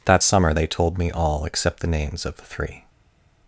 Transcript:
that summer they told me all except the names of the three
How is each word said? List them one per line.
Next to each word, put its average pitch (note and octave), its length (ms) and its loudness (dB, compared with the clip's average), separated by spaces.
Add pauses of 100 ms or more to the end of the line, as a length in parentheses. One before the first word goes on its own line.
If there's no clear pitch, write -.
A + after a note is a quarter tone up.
that F#2 180 6
summer F2+ 320 4
they D#2+ 140 2
told F2 300 -2
me E2+ 140 -2
all D#2 340 -2
except - 360 -4
the E2+ 60 -2
names D2+ 380 -4
of - 140 -8
the - 80 -20
three - 380 -10 (640)